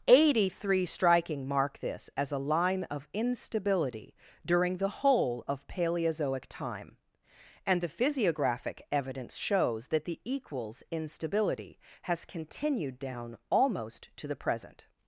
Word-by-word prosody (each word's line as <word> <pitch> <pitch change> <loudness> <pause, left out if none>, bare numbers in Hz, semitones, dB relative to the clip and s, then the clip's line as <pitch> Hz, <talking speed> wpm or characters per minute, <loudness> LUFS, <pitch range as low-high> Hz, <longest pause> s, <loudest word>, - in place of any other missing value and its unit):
Eighty 250 -7 +8
three 190 -1 0
striking 170 -5 +3
mark 140 0 0
this - - -1
as 140 0 +1
a 140 - -1
line 170 +7 +1
of 145 0 -8
instability 200 - 0 0.3
during 180 +1 +2
the 195 +2 -3
whole 240 - +3
of 140 0 -4
Paleozoic 165 -6 -1
time - - -7 0.7
and 185 -2 +3
the 175 - -1
physiographic 170 - 0
evidence 135 -3 -2
shows 120 - +1
that 155 -1 0
the 170 -2 -5
equals 140 - -4
instability 165 +6 -1 0.3
has 175 -2 +4
continued 165 - -3
down 120 -3 -8
almost 145 - +1
to - - -8
the - - -3
present. - - -4
165 Hz, 125 wpm, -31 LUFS, 140-195 Hz, 0.7 s, Eighty